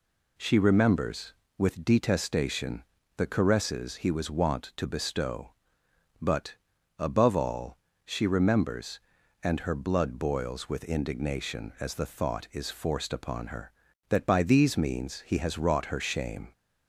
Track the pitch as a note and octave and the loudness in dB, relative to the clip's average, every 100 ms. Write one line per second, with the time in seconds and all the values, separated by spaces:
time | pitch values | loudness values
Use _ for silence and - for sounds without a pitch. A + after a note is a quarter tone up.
0 | _ _ _ _ - A2+ G2+ G2 A2+ E2 | _ _ _ _ 2 4 6 6 6 4
1 | A#1+ A1 - _ _ - F#2+ - E2 A#2 | 0 -8 -14 _ _ 0 0 0 2 4
2 | - F#2 - F2 C2+ - C2 B1+ - _ | 4 0 2 -2 -2 -4 -6 -8 -12 _
3 | _ - F2+ - F#2+ G#2+ - B1 B1 - | _ -6 -2 2 4 4 0 -6 -8 -2
4 | F#2 D#2+ D#2 D#2 E2 C2 - - D2 F2+ | -2 0 -2 0 0 0 -6 -8 -6 -4
5 | - - C2+ A#1 - _ _ _ _ _ | -4 -4 -4 -6 -12 _ _ _ _ _
6 | _ _ E2 D2 - - _ _ _ - | _ _ 0 0 -2 -20 _ _ _ -6
7 | D#2+ C#2 A#2+ F#2 B1+ A#1+ B1 - _ _ | -2 4 4 4 -2 -4 -10 -16 _ _
8 | - - G2+ F#2 F#2+ A2+ D2+ A#1+ - - | -12 -2 0 4 4 4 0 -4 -12 -16
9 | _ _ _ _ F2 D#2+ - D2 D#2 F2+ | _ _ _ _ -2 -2 -2 -4 0 2
10 | D2+ B1 D2+ C#2 B1 C2 - C#2 - E2 | 0 -2 -2 -2 -4 -8 -6 -6 -2 -2
11 | C#2 B1+ D2 C2+ - A#1+ A1 - C2+ - | -2 -2 -2 -4 -6 -8 -10 -8 -8 -6
12 | D2 - C#2+ A1+ - - C2+ - E2 C#2+ | -8 -2 -4 -4 -8 -10 -10 -6 -4 -4
13 | - B1+ - A#1+ A#1 A#1+ - _ _ _ | -4 -8 -6 -8 -8 -10 -14 _ _ _
14 | _ G2+ - F#2 F2 C3+ C#3+ - D2 B1 | _ 0 4 2 6 4 4 2 0 -2
15 | C2 - - D2+ E2 D#2+ E2 D2 - C#2+ | -6 -10 -4 -2 -2 0 0 0 -2 -6
16 | - - B1 G#1 A#1 _ _ _ | -4 -4 -6 -10 -14 _ _ _